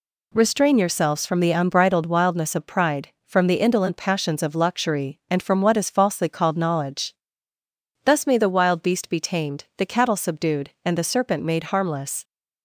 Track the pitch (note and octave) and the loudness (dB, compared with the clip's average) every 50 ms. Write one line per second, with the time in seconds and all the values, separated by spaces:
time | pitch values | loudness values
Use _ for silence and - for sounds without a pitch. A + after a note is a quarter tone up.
0 | _ _ _ _ _ _ - G#3+ A3+ A3 - - C#4+ C#4+ C#4+ A#3 F#3 E3+ - - | _ _ _ _ _ _ 0 0 2 2 2 2 4 4 4 4 2 0 0 0
1 | E3+ D3+ D3 D3+ - - F#3 F3 F3 E3+ E3 E3+ F3+ F3+ F3 F3+ F3+ F#3+ F3+ E3+ | 0 0 0 -2 -4 -2 0 0 2 2 2 2 0 2 4 4 4 4 2 0
2 | D#3+ E3 E3+ E3+ F3+ F#3 E3+ E3+ D#3 - - E3 - - - G3 F3 D#3+ D3 C#3 | 0 0 0 2 2 0 0 -2 -4 -4 -4 -6 -8 -4 -2 -2 -2 0 -2 -6
3 | C#3 _ _ _ _ _ - F#3+ F3+ F3+ F3+ - G#3 A#3+ A#3 G#3+ F#3 F#3 F3 - | -8 _ _ _ _ _ 0 2 2 4 2 2 2 2 2 2 0 -2 -4 -4
4 | - G3 F#3+ G3 - F#3 D#3 - F3+ D3+ D3 E3 E3 F3 - - - E3 D#3 C#3+ | -2 -2 -2 -2 -2 -4 -2 -2 -4 -4 0 0 0 0 0 -4 -4 -2 -2 -2
5 | C#3 C3+ D3 _ _ _ F#3 F3+ - - G3 F#3+ G3 G#3+ A3 A3 F#3 - _ - | -4 -6 -10 _ _ _ -4 -4 0 0 0 2 4 2 2 2 -2 -2 _ 2
6 | G3 G3+ - - F3+ D#3+ - - F3+ D#3+ D#3 E3 E3 E3 E3+ D#3+ C#3+ C3+ C#3 - | 2 2 0 -2 -4 -6 -2 0 -2 0 0 0 -2 0 0 -2 -4 -6 -6 -8
7 | - - _ _ _ _ _ _ _ _ _ _ _ _ _ _ _ _ _ _ | -10 -10 _ _ _ _ _ _ _ _ _ _ _ _ _ _ _ _ _ _
8 | _ B3+ D4 D4 - C#4+ B3+ A3+ A3 G3 F3+ F#3 F3+ F3+ E3 E3 - F3+ F3+ - | _ 2 2 2 2 0 2 2 2 2 2 2 2 2 2 0 0 -2 -2 -2
9 | - _ F3 E3 - - F#3 E3+ D#3 C#3+ C#3+ D3 - _ _ - F#3+ - - A#3 | -2 _ -4 -4 -4 -4 -4 -4 -2 -4 -6 -8 -12 _ _ -6 -6 -2 0 0
10 | B3 B3 G#3 - - F#3+ D#3+ D3+ - D#3+ D3+ C#3+ C#3 - _ _ _ F3+ F3 E3+ | 2 2 0 -2 -2 -6 -4 -2 -2 -2 -2 -2 -4 -8 _ _ _ -2 -2 -2
11 | E3 - - B3 B3+ - F#3+ C#3+ C3+ D#3+ E3 E3 D#3 - - G3 G3 F3 D3+ C#3 | -2 -2 -2 -2 -2 -2 -4 -4 -2 -2 -2 -4 -4 -2 -2 -2 -2 -2 -4 -6
12 | C#3 - - - - _ _ _ _ _ _ _ | -8 -8 -10 -12 -12 _ _ _ _ _ _ _